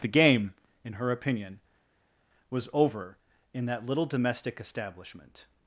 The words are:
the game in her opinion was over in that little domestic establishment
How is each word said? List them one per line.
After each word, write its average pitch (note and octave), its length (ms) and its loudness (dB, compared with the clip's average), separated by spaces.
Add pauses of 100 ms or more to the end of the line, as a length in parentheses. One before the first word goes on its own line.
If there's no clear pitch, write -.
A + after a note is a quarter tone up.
the A#2+ 60 -2
game A#2+ 480 6 (280)
in A2+ 100 -10
her B2 180 -2
opinion A2 480 -4 (920)
was B2+ 240 -4
over G#2+ 420 2 (380)
in B2+ 100 -4
that A#2+ 220 -4
little D3 200 0
domestic B2 540 -2
establishment F#2 880 -12 (200)